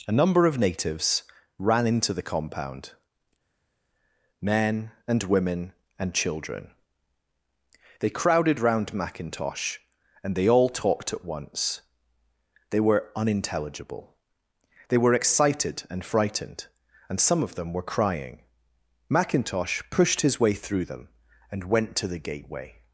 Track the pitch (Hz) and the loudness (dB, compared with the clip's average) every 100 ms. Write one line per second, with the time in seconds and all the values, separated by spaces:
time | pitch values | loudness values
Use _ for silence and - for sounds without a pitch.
0 | - 110 175 175 170 139 101 85 82 80 | 0 2 4 4 4 4 0 0 -4 -2
1 | - - - - _ - 98 113 117 117 | -2 -2 -6 -20 _ -4 2 2 2 0
2 | - 87 - 82 78 - 69 67 - _ | 0 -4 -4 -6 -4 -8 -8 -10 -16 _
3 | _ _ _ _ _ _ _ _ _ _ | _ _ _ _ _ _ _ _ _ _
4 | _ _ _ _ 98 110 110 110 110 _ | _ _ _ _ 0 2 2 -2 -6 _
5 | - 117 92 98 90 87 87 _ _ - | -2 -2 2 2 2 -2 -6 _ _ -6
6 | 92 87 90 78 - 50 - _ _ _ | -4 -2 -4 -4 -8 -12 -12 _ _ _
7 | _ _ _ _ _ _ _ _ _ _ | _ _ _ _ _ _ _ _ _ _
8 | 107 - 175 165 160 131 117 113 101 107 | -2 0 4 4 4 4 2 2 -2 -4
9 | 85 - 82 - 69 - - - _ _ | -6 -6 -10 -6 -6 -6 -8 -10 _ _
10 | _ _ 98 92 98 123 127 - 104 85 | _ _ -4 2 6 6 4 2 0 0
11 | - - 87 76 71 - - - _ _ | -4 -8 -8 -10 -10 -6 -6 -6 _ _
12 | _ _ _ _ _ _ _ 107 107 104 | _ _ _ _ _ _ _ 2 4 4
13 | - 110 110 104 - 82 76 - - 58 | 0 -2 0 0 -2 -4 -6 -10 -12 -12
14 | - _ _ _ _ _ _ _ _ 123 | -14 _ _ _ _ _ _ _ _ 4
15 | 120 120 - - 147 143 - - - 90 | 4 4 2 2 2 2 -4 -6 -8 -10
16 | - 110 104 - - - - _ _ _ | 0 0 0 -2 -10 -14 -18 _ _ _
17 | _ 95 - 170 110 - 85 87 - - | _ -2 2 2 0 -4 -6 -6 -4 0
18 | 104 82 65 - _ _ _ _ _ _ | 0 0 -8 -14 _ _ _ _ _ _
19 | _ 156 180 147 - 92 87 - - - | _ 0 2 0 0 -4 -4 -6 -4 2
20 | 175 - 143 - 113 101 - 98 85 64 | 2 4 0 2 2 2 -2 -4 -4 -8
21 | - _ _ _ _ 98 90 113 110 - | -14 _ _ _ _ -10 0 0 0 -4
22 | 98 87 78 73 67 71 65 - _ | -6 -6 -8 -10 -10 -12 -12 -18 _